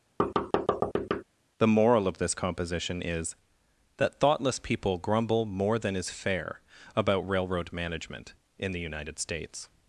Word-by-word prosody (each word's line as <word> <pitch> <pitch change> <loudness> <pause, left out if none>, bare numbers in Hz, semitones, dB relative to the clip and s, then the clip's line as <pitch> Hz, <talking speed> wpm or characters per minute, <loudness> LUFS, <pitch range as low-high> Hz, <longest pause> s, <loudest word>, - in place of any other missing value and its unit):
The 110 - +6
moral 110 -2 +7
of 80 - -5
this 90 0 +1
composition 90 -1 -3
is, 85 -2 -3 0.6
that - - +1
thoughtless - - +4
people 95 -3 -1
grumble 115 +3 +2
more 100 +3 +1
than 105 -3 -2
is 90 -2 -3
fair - - -3 0.4
about 90 - +2
railroad 90 -3 -1
management 85 -2 -7 0.2
in 95 -1 -3
the 85 - -4
United 75 -1 -7
States. - - -5
90 Hz, 125 wpm, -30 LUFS, 85-100 Hz, 0.6 s, moral